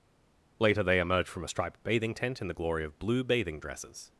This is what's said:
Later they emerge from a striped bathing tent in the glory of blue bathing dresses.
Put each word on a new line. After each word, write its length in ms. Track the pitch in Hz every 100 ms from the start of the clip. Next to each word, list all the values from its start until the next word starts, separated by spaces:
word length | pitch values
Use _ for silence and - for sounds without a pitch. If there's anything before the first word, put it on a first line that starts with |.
| _ _ _ _ _ _
Later 240 | 110 104
they 160 | 90 92
emerge 300 | 87 92 87
from 160 | 92
a 40 | 78
striped 360 | - 85 -
bathing 320 | 104 113 113
tent 260 | 107 123 -
in 60 | 92
the 80 |
glory 300 | 82 82 80
of 140 | 78 -
blue 240 | 95 127
bathing 360 | 127 123 87 78
dresses. 500 | 71 69 - - -